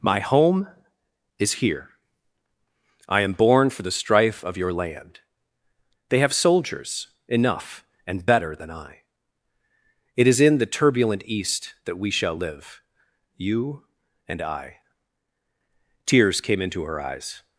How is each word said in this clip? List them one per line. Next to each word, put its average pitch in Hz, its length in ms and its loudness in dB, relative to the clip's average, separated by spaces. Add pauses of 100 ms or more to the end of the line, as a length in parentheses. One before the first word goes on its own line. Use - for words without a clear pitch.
My 98 160 2
home 170 480 2 (680)
is 101 160 0
here. 80 380 -2 (1160)
I 101 140 0
am 98 120 -2
born 123 360 4
for - 140 -8
the 90 80 -6
strife 110 520 2
of 90 140 -8
your 90 160 -2
land. 82 460 -8 (880)
They 127 100 2
have 135 140 2
soldiers - 760 0 (180)
enough 120 580 -2 (220)
and 90 180 -8
better 87 320 2
than 80 160 -16
I. 76 300 -16 (1160)
It 123 120 4
is 127 120 4
in 147 200 6
the 113 80 0
turbulent 120 580 0
east - 480 -6 (120)
that 87 120 -6
we 101 140 -4
shall 87 240 -2
live 78 500 -10 (540)
you 117 500 -6 (400)
and 85 160 -10
I." 73 380 -10 (1300)
Tears 110 340 4
came 98 200 -2
into 92 220 -6
her 78 180 -6
eyes. 67 440 -12 (140)